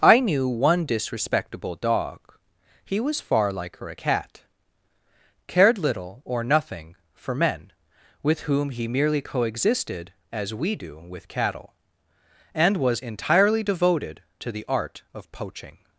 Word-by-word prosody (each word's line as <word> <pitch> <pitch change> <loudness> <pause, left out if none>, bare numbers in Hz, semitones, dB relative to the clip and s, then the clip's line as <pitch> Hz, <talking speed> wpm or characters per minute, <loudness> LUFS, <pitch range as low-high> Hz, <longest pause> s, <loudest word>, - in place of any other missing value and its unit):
I 235 - +11
knew 150 - +1
one 150 +8 +3
disrespectable 115 -4 -2
dog. - - -1 0.6
He 195 - -2
was 290 +6 -1
far 105 -3 +2
liker 90 -2 -8
a - - -9
cat; - - -2 1.0
cared 205 +5 +6
little 115 - -3
or 120 -1 -3
nothing 115 - 0 0.2
for - - -6
men, - - 0 0.5
with 155 +2 +1
whom 145 0 0
he 120 -3 -4
merely 145 +4 +2
coexisted 120 - -1 0.2
as 105 -1 -4
we 175 - -1
do 80 - -11
with 90 +1 -13
cattle, - - -3 0.8
and 175 +5 +4
was 125 -4 +1
entirely 175 - +3
devoted 180 - 0 0.2
to 120 - -6
the 105 0 -6
art - - -2
of - - -13
poaching. - - -11
135 Hz, 135 wpm, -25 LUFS, 110-175 Hz, 1.0 s, I